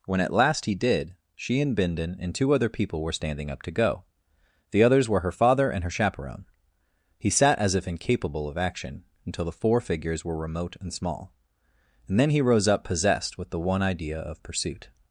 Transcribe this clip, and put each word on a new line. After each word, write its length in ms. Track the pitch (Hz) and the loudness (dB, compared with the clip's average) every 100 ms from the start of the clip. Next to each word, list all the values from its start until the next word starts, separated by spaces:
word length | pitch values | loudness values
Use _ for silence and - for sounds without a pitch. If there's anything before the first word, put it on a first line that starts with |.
When 160 | - 92 | 0 0
at 120 | 90 | 2
last 320 | 98 139 156 | 4 4 2
he 100 | - | -2
did, 380 | 92 123 92 78 - _ | 0 0 0 -2 -12 _
she 260 | _ - 127 | _ -2 0
and 140 | 143 | 0
Bindon 400 | 104 90 82 82 90 | 0 0 0 -4 -4
and 160 | 90 | -6
two 180 | - 135 | -2 2
other 160 | 139 117 | 2 0
people 320 | - 101 80 | -2 -2 -2
were 100 | 80 | -4
standing 380 | - 78 73 73 | -4 -4 -4 -6
up 120 | 69 | -8
to 80 | - | -6
go. 320 | 82 110 - _ _ _ _ _ _ _ | 0 0 -2 _ _ _ _ _ _ _
The 120 | 101 | 4
others 260 | 120 135 120 | 6 6 4
were 100 | 95 | 0
her 100 | 87 | -2
father 380 | - 120 131 135 | 2 4 4 0
and 140 | 98 | -2
her 60 | 87 | -6
chaperone. 560 | - 104 - 67 - - _ _ _ _ _ _ _ | -2 -2 -2 -12 -12 -18 _ _ _ _ _ _ _
He 120 | 104 | 0
sat 300 | - 139 - | 4 4 4
as 160 | 104 | 0
if 120 | 92 90 | 0 -2
incapable 600 | 85 - 123 85 76 73 | -6 -2 -2 -2 -6 -6
of 100 | 76 | -2
action 460 | 90 - 69 - _ _ | -4 -4 -12 -14 _ _
until 200 | - - | -12 -6
the 60 | 82 | -6
four 280 | - 110 117 | -2 2 2
figures 460 | - 85 80 82 | 0 -4 -2 -4
were 120 | - 80 | -4 -6
remote 380 | 80 80 87 - | -6 -6 -6 -8
and 120 | 92 | -10
small, 380 | - 90 60 95 _ _ _ _ _ _ _ - | -6 -6 -6 -12 _ _ _ _ _ _ _ -2
and 120 | 98 | 2
then 120 | 147 | 4
he 100 | 147 | 4
rose 260 | 127 113 101 | 4 4 4
up 160 | 101 | 2
possessed 540 | - 87 101 - - - | 0 0 2 2 -2 -10
with 140 | 90 | -6
the 80 | 87 | -4
one 240 | 87 95 | 0 0
idea 360 | 98 85 78 78 | 0 -2 -6 -6
of 220 | 76 76 | -8 -12
pursuit. 460 | - - 87 - - _ _ | -8 -6 -6 -8 -16 _ _